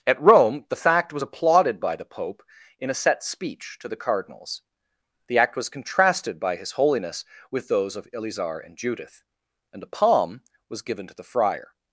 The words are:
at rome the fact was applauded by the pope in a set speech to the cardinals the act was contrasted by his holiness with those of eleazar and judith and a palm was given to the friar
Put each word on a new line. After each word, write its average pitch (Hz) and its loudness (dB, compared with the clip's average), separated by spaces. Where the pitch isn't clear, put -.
at 131 2
rome 147 6
the 156 -4
fact 170 0
was 143 -6
applauded 160 2
by 85 -2
the 85 -12
pope 92 -10
in 131 -6
a 131 -4
set - 0
speech - -10
to 117 -14
the 110 -8
cardinals - -6
the 120 2
act 120 2
was 127 -6
contrasted 180 0
by 90 -4
his 95 -12
holiness 127 -2
with 131 -6
those 98 -2
of 98 -12
eleazar 98 -6
and 82 -18
judith - -8
and 95 -14
a - -14
palm 123 0
was 110 -10
given 101 -8
to - -20
the 95 -18
friar 101 -2